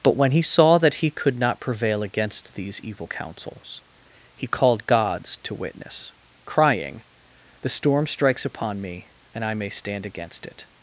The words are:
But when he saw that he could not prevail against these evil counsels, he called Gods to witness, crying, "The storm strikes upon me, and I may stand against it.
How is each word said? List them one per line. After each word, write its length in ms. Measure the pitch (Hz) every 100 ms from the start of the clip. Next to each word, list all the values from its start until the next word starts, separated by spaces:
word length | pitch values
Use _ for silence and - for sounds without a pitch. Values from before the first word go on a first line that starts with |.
But 120 | 135
when 160 | - 135
he 100 | 151
saw 360 | 160 - 156 170
that 160 | 160
he 140 | - 160
could 280 | - 143 123
not 220 | 123 -
prevail 420 | - 110 113 104
against 540 | 104 110 107 - -
these 240 | - 98 98
evil 260 | 110 98
counsels, 760 | 85 - - - - - - - _ _ _ _ _
he 120 | - 120
called 400 | - 131 110 -
Gods 500 | 117 107 87 - -
to 100 | -
witness, 600 | 107 92 - - - - _ _ _
crying, 580 | - - 151 107 71 113 - _ _ _ _ _
"The 80 | 131
storm 380 | - 147 143 151
strikes 380 | - 139 127
upon 340 | - - 110 101
me, 280 | 98 87 - _ _
and 80 | 113
I 100 | 110
may 160 | 107 101
stand 360 | - 104 101
against 400 | 101 87 85 -
it. 200 | - - - _